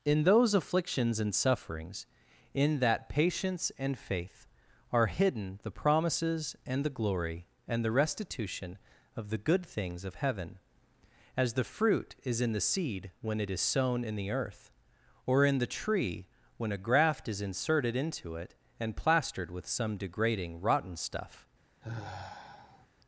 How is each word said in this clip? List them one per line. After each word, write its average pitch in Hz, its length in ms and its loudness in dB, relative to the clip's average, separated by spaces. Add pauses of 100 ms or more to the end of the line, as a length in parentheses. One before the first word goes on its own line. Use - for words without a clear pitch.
In 151 200 4
those 208 320 8
afflictions 127 640 2
and 107 140 2
sufferings, 82 720 0 (480)
in 147 240 2
that 117 280 2
patience 180 720 0
and 135 200 -2
faith, - 500 -6 (440)
are 117 140 6
hidden 104 560 0
the - 80 -8
promises, 160 880 0 (100)
and 135 180 -2
the 147 60 0
glory, 90 560 -2 (220)
and 117 160 -2
the 113 80 0
restitution 113 880 -2 (380)
of 104 140 -8
the 107 80 -2
good 175 280 2
things 90 400 -6
of 92 100 -8
heaven, 98 400 -2 (800)
as 127 180 0
the 120 120 0
fruit - 580 0
is 117 180 -2
in 113 120 2
the 104 80 0
seed 101 500 -2 (100)
when 107 180 -2
it 98 100 -2
is 98 120 -2
sown 127 420 0
in 107 120 -4
the 101 160 -2
earth, - 400 -6 (540)
or 135 180 4
in 139 160 4
the 123 80 2
tree 101 580 -2 (320)
when 110 140 -2
a 101 60 -2
graft 135 500 2
is 101 140 -4
inserted 120 540 0
into 127 400 -4
it 85 180 -10 (260)
and 110 160 -2
plastered 139 560 0
with 87 160 -8
some 107 300 -2
degrading 92 640 -2
rotten 104 340 0
stuff. - 540 -10 (1600)